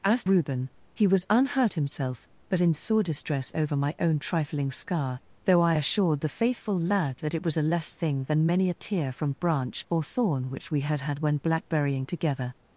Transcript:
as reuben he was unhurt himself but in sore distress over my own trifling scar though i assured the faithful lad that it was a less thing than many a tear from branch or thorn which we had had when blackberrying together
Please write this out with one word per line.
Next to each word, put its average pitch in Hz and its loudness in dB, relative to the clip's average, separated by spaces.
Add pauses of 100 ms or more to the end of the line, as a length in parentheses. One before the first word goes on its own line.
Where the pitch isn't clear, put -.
as 220 2
reuben 143 0 (240)
he 208 4
was 185 2
unhurt 254 2
himself 139 -2 (200)
but 180 0
in 170 6
sore 220 2
distress 147 -2
over 151 0
my 143 0
own 160 2
trifling 147 -2
scar 135 -2 (220)
though 180 4
i 170 2
assured 151 0
the 151 -2
faithful 226 -2
lad 170 0
that 156 -4
it 160 -4
was 165 0
a 156 2
less 165 0
thing 139 -2
than 156 2
many 180 2
a 170 -4
tear 156 -2
from 143 -2
branch 139 -2
or 165 0
thorn 147 -2
which - -8
we 147 0
had 147 -2
had 143 -4
when 151 0
blackberrying 147 -2
together 135 -4 (220)